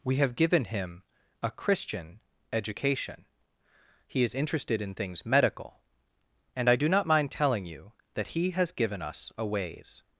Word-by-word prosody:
We 130 -1 +1
have 135 -3 +2
given 165 -3 +4
him 95 -4 -5 0.4
a - - 0
Christian 85 +7 -2 0.3
education, 115 +5 -1 0.8
he 130 - +1
is 120 - +2
interested 135 -5 0
in 100 -2 -5
things 90 -5 -4
medical; - - +2 0.7
and 125 -1 +3
I 120 - +9
do 150 +5 +2
not 195 0 +3
mind 155 -3 +4
telling 130 -9 +1
you 90 +6 -13 0.2
that - - -4
he 175 +2 +2
has 180 -1 +1
given 105 -6 -1
us 75 - -6
a 110 - -2
ways." 100 -5 -5
120 Hz, 160 wpm, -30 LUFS, 100-145 Hz, 0.8 s, I